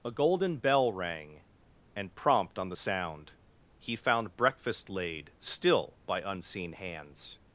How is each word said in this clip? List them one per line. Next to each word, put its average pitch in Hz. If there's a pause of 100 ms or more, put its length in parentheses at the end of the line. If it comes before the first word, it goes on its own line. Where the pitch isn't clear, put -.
A 123
golden 170
bell 131
rang; 80 (540)
and 98
prompt 110
on 95
the 87
sound 85 (460)
he 117
found 117
breakfast 123
laid, 85
still -
by 92
unseen 90
hands. 78 (160)